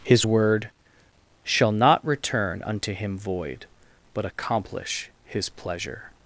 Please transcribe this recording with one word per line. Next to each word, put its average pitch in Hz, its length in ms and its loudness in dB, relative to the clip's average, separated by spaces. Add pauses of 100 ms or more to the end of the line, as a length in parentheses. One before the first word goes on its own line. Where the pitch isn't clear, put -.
His 120 240 6
word 110 460 4 (720)
"shall 110 300 2
not 123 320 6
return 104 600 -2
unto 104 280 -4
Him 98 260 -4
void, 90 460 -6 (480)
but 107 120 -4
accomplish" - 840 -6 (160)
His - 240 -4
pleasure. - 640 -10 (160)